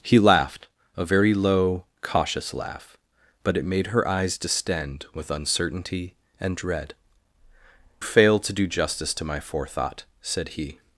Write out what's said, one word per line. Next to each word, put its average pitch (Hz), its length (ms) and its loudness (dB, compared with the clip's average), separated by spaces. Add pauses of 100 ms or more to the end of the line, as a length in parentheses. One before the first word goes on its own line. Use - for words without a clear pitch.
He 120 160 6
laughed, 92 480 4 (300)
a 92 80 -4
very 101 300 4
low, 95 500 2 (180)
cautious - 520 -2
laugh, - 420 -12 (460)
but 92 140 0
it 76 80 0
made 95 240 0
her 113 180 2
eyes 92 320 -2
distend 76 760 -4
with 78 180 -10
uncertainty 87 840 -4 (240)
and 92 180 -2
dread. 80 380 -6 (1040)
"Fail 107 380 6
to 104 140 -4
do 98 160 0
justice 80 460 -4
to - 100 -8
my 76 160 -4
forethought," 69 640 -6 (180)
said - 280 -6
he. - 280 -10 (200)